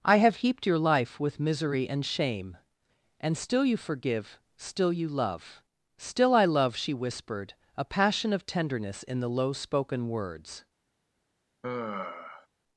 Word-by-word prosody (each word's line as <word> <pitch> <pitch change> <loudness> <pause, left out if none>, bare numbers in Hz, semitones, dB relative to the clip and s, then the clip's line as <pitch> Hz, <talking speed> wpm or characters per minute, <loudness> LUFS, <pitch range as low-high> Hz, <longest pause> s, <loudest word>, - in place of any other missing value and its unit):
I 200 +2 +8
have 225 -2 +7
heaped 250 0 0
your 175 -5 +4
life 150 -8 +3
with 145 0 -2
misery 150 -4 0
and 140 0 -2
shame 110 - -2 0.6
and 155 +2 -1
still 255 +2 +1
you 245 -5 +3
forgive 130 - -4 0.2
still 180 -3 0
you 165 -2 -3
love." 115 - -4 0.4
"Still 250 0 +3
I 220 -5 +8
love," 140 -8 +3
she 150 - -2
whispered, 115 -6 -6 0.2
a 140 - -2
passion 200 - +2
of 195 -3 -1
tenderness 125 - -3
in 125 -1 -5
the 120 - -2
low 130 +2 0
spoken 135 -3 -2
words. 90 -9 -7
140 Hz, 140 wpm, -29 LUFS, 120-175 Hz, 0.6 s, I